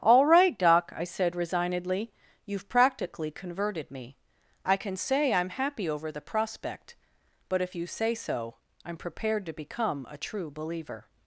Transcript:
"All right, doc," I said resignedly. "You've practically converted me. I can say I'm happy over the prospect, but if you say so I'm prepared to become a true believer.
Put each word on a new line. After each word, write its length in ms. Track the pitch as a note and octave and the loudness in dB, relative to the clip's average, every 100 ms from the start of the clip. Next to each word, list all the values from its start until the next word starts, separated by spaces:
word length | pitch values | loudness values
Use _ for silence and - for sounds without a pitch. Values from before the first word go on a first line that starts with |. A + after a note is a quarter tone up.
"All 220 | G#3 B3 | 8 6
right, 320 | C#4+ E4+ F#4 A#3 | 8 6 6 4
doc," 340 | F3 E3+ - | 6 6 4
I 80 | - | -8
said 320 | F3+ - F3 | -8 0 0
resignedly. 760 | F3 E3+ F3+ F3 F3+ F3+ F#3 A3+ _ _ _ | 0 -2 0 0 -2 -2 -4 -4 _ _ _
"You've 220 | - G3 - | -8 -8 0
practically 640 | B3 C4 C4 - - D#3 | 4 4 2 -8 -4 -6
converted 640 | - F3+ F3 G#3 F#3 C#3+ | -6 -10 -4 -4 -4 -8
me. 260 | C#3 A#2+ - _ _ _ _ | -10 -12 -16 _ _ _ _
I 100 | - | 0
can 220 | G3 G#3 F#3 | 0 0 -6
say 380 | - C4+ D4 | -2 0 2
I'm 160 | F#3+ F3+ | 2 0
happy 400 | - C4+ C4+ F3 | -4 -4 -2 -4
over 220 | D3+ D#3 | -4 -6
the 100 | D3+ | -8
prospect, 720 | - A3 A3 - C3 G#2 - - _ _ _ _ _ | -4 -4 -4 -6 -8 -8 -14 -20 _ _ _ _ _
but 120 | F#3 | -2
if 140 | F3+ | -2
you 140 | F3 E3+ | -4 -8
say 260 | - A3+ | -2 -2
so 440 | A#3 - B2+ A#2 _ _ _ D#3+ | -2 -2 -4 -4 _ _ _ -12
I'm 120 | E3+ | -8
prepared 480 | F3 - A3 A3 F3 | -8 -4 -2 -2 -4
to 60 | |
become 520 | D#3+ D3 - A3 C#3+ C3 | -8 -8 -2 -2 -2 -6
a 80 | D3 | -10
true 340 | - G#3+ D#3+ | -6 -6 -6
believer. 560 | C#3+ D#3+ E3+ D3+ A2 _ _ | -6 -6 -6 -6 -10 _ _